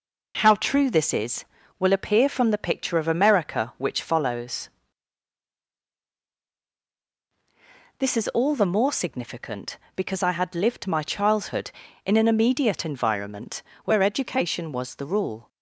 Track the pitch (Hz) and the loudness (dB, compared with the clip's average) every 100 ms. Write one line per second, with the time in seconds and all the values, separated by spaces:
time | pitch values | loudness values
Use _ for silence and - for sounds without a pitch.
0 | _ _ _ - 214 208 - 277 277 180 | _ _ _ 4 4 4 2 2 4 2
1 | - 117 117 - - _ _ _ 190 190 | 2 -2 -4 -8 -12 _ _ _ 0 0
2 | - 208 269 - 233 208 - - - 170 | 2 2 4 2 0 0 -2 -4 -2 -2
3 | 156 165 208 196 151 127 117 _ 135 - | 0 2 4 4 2 -4 -4 _ -4 -4
4 | - 160 139 120 123 - - _ _ _ | 0 0 0 -4 -6 -10 -12 _ _ _
5 | _ _ _ _ _ _ _ _ _ _ | _ _ _ _ _ _ _ _ _ _
6 | _ _ _ _ _ _ _ _ _ _ | _ _ _ _ _ _ _ _ _ _
7 | _ _ _ _ _ _ _ - _ _ | _ _ _ _ _ _ _ -20 _ _
8 | 262 233 - - 277 277 190 196 262 - | 0 0 0 0 0 2 0 2 0 -2
9 | 165 127 117 120 - 101 - - _ - | -6 -6 -10 -10 -8 -10 -10 -16 _ -6
10 | - 190 180 170 180 175 208 - 196 160 | -4 0 -2 0 -4 0 -2 -2 -4 -4
11 | 151 - 208 214 - 104 - - - - | -4 0 0 0 -2 -6 -6 -16 -20 -10
12 | - 214 226 226 233 262 254 165 165 135 | 0 4 4 4 2 2 0 0 -6 -2
13 | 117 104 101 104 120 - _ - - 214 | 0 0 -4 -10 -12 -14 _ -10 0 2
14 | 196 208 262 - 175 - 165 127 127 - | 2 0 -2 -2 -2 -4 -4 -6 -6 -8
15 | 139 202 156 110 - _ | -4 -2 -2 -6 -14 _